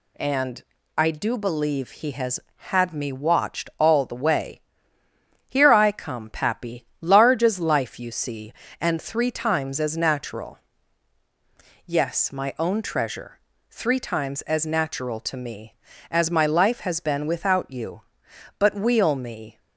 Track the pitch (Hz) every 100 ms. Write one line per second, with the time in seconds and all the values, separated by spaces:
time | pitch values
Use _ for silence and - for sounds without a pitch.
0 | _ - 143 139 131 117 _ _ _ -
1 | 160 151 214 240 202 156 151 139 127 -
2 | 151 127 127 - _ _ - 190 180 160
3 | 143 131 147 165 107 - - _ 156 151
4 | 127 123 143 143 78 - _ _ _ _
5 | _ _ _ _ _ 262 285 220 214 -
6 | - 123 110 - 131 113 123 120 _ _
7 | 165 196 240 240 233 185 160 151 127 -
8 | 120 - - 110 107 - - - 170 165
9 | - 220 247 - 233 165 135 135 151 160
10 | 165 147 - 110 65 - _ _ _ _
11 | _ _ _ _ _ _ _ _ - 165
12 | 131 - - 139 135 - 170 208 208 139
13 | 113 - - - _ _ _ - 226 254
14 | - 165 139 139 - 160 156 160 156 -
15 | 127 110 - 127 123 107 110 _ _ -
16 | - 170 165 170 151 160 202 240 185 165
17 | 156 143 151 170 196 185 - 127 104 92
18 | _ _ _ - - _ 208 202 220 240
19 | 180 139 120 110 110 _ _